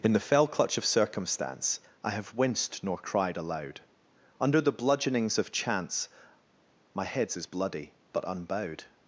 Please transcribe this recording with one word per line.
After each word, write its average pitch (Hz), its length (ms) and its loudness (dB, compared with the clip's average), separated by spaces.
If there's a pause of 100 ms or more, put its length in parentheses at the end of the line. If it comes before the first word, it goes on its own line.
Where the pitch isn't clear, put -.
In 113 100 6
the 107 60 6
fell 147 280 4
clutch - 320 0
of 110 60 -6
circumstance 90 920 0 (240)
I 110 60 -4
have 107 240 -6
winced 123 500 0
nor 92 140 -2
cried 92 400 0
aloud, 80 440 -6 (580)
Under 139 200 4
the 143 120 4
bludgeonings 123 680 2
of 104 140 0
chance - 580 -2 (840)
My 98 120 -4
heads 110 320 -2
is 85 80 -8
bloody, 90 540 -6 (160)
but - 120 -2
unbowed. 90 600 -6 (220)